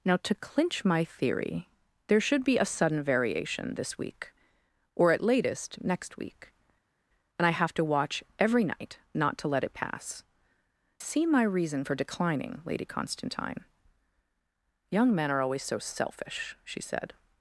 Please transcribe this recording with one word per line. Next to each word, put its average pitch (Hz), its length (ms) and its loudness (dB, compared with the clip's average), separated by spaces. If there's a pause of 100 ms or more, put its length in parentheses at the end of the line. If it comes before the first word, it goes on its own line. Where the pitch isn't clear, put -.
Now, 180 140 4
to - 180 0
clinch - 480 -2
my 165 200 4
theory, - 640 -2 (380)
there 214 120 6
should 277 240 2
be 262 140 4
a - 80 4
sudden 156 380 0
variation 123 720 0
this - 220 -6
week, - 340 -10 (640)
or 175 160 6
at - 120 2
latest - 600 -2
next - 340 -4
week, - 340 -14 (880)
and 175 60 4
I 170 60 6
have 165 240 0
to 165 100 2
watch 147 380 0 (160)
every 226 260 4
night - 340 -6 (140)
not 151 260 2
to 156 100 -4
let 135 140 2
it - 120 -6
pass. - 480 -8 (760)
See - 280 -2
my 294 160 6
reason 170 420 0
for 139 120 -2
declining, - 680 -2
Lady - 200 -4
Constantine.' - 800 -8 (1300)
'Young 226 240 4
men 151 160 2
are 139 100 2
always 131 220 0
so - 160 -4
selfish!' - 840 -8
she - 200 -10
said. - 320 -8 (260)